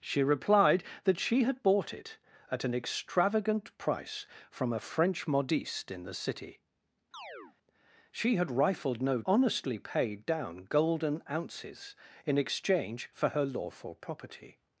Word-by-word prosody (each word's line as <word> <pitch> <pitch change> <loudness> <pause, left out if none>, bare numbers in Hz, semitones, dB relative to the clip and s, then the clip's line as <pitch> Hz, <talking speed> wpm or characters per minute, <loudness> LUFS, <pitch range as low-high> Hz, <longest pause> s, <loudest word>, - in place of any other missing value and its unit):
She 140 - +1
replied 180 +6 +5 0.2
that 190 -3 +4
she 245 +3 +3
had 265 +2 0
bought 195 -2 +3
it - - -12 0.3
at - - -3
an 125 -1 -1
extravagant 200 - 0
price - - -3 0.2
from 125 -2 -2
a 110 - -2
French 170 - 0
modiste 140 -8 0
in 90 -1 -9
the 95 +1 -9
city. - - -6 1.5
She 235 0 +1
had 180 -4 0
rifled 135 -2 +1
no 130 -3 +1
honestly 195 - +3
paid 105 0 -3
down 95 - -3
golden 155 - +1
ounces, 400 - -7 0.3
in 145 -3 +1
exchange 140 - 0
for - - 0
her 145 -1 0
lawful 135 -2 -7
property. - - -12
155 Hz, 135 wpm, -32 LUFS, 130-195 Hz, 1.5 s, replied